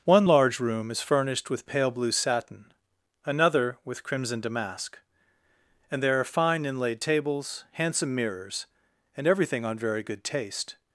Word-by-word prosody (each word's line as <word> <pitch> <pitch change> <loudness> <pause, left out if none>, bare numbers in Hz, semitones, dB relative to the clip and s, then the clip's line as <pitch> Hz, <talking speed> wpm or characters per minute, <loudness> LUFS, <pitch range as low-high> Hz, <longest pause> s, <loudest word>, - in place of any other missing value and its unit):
One 195 +4 +8
large 135 -8 +6
room 115 -1 -2
is - - -1
furnished 135 -3 +1
with 125 -2 -4
pale 135 -2 +1
blue 120 -2 -2
satin, 120 -4 0 0.6
another 145 -4 +3
with 125 -1 -9
crimson 125 -4 -3
damask, 115 0 -5 0.9
and 140 - -3
there 130 -1 +3
are - - 0
fine 165 -1 +1
inlaid 125 -4 -3
tables, 145 -1 -1
handsome 160 -4 0
mirrors, 100 -6 -4 0.5
and 135 - -6
everything 170 -10 +3
on 110 0 -4
very 110 -1 -2
good 105 -1 -9
taste. 105 -9 -4
130 Hz, 150 wpm, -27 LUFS, 115-145 Hz, 0.9 s, One